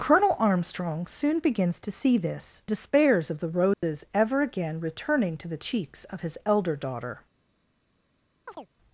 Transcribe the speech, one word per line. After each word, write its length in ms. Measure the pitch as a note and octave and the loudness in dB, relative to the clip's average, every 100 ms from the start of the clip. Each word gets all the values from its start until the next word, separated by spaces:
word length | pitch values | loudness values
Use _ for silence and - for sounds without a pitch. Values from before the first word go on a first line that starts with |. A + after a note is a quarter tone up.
Colonel 340 | - D#4 G4+ - | 6 6 6 4
Armstrong 640 | A3 F3+ E3+ - F3 D#3 | 4 2 0 -4 -4 -4
soon 320 | F3 - C#4+ D#4+ | -6 -2 0 2
begins 420 | D#4 G#3+ F3+ E3+ | 0 2 0 0
to 100 | - | -8
see 260 | - C4 A#3+ | -2 2 2
this, 460 | D#3+ D3 - - - | 0 -6 -10 -12 -6
despairs 640 | G#3+ - C#4+ D4+ G3 D#3 | -6 2 4 6 4 2
of 100 | D3+ | -4
the 100 | E3 | -2
roses 560 | F3 F#3+ G3 E3 D3+ - | 2 2 2 -2 -4 -4
ever 260 | G3+ A3 C#4 | 0 2 2
again 400 | D4 - D#3+ D#3+ | 0 -2 -4 -4
returning 560 | E3 D#3+ - D4+ F#3+ D#3+ | -6 -6 -2 0 0 -4
to 120 | E3+ | -8
the 100 | D#3+ | -6
cheeks 480 | - A#3 D#3 - - | -4 -4 -4 -10 -12
of 160 | F#3 | -8
his 160 | E3 - - | -8 -6 0
elder 280 | G#3 F3 | 2 2
daughter. 460 | C#3+ C#3 B2 B2 A2 _ _ _ _ _ _ _ _ _ _ _ _ - F#4 G#3+ _ _ | -4 -4 -6 -8 -10 _ _ _ _ _ _ _ _ _ _ _ _ -18 -16 -18 _ _